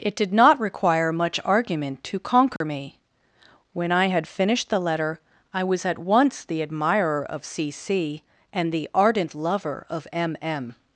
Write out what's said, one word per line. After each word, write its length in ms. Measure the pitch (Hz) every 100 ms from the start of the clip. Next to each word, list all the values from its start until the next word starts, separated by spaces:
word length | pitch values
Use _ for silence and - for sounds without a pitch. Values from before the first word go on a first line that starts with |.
It 140 | 208
did 180 | - 202
not 260 | 208 262 285
require 540 | 214 - 185 165 165
much 260 | 165 170 -
argument 580 | - 202 233 160 143 135
to 140 | - 196
conquer 460 | - 247 262 -
me. 320 | 156 143 139 _ _ _ _ _ _ _ _
When 200 | 180 175
I 160 | 175 190
had 200 | 180 160
finished 440 | - 196 240 -
the 80 | 196
letter, 420 | 175 160 156 160 _ _ _
I 100 | 185
was 220 | 185 185
at 140 | 190 170
once 440 | 175 220 277 -
the 200 | - 160
admirer 600 | 151 151 156 208 170 147
of 220 | 135 147
C 240 | - - 147
C 540 | - - 196 156 151 _ _ _
and 200 | 190 165
the 180 | 160 147
ardent 400 | 185 208 220 165
lover 500 | 151 160 196 156 135 -
of 160 | 165 -
M 260 | 170 170 156
M 320 | 160 151 120 - _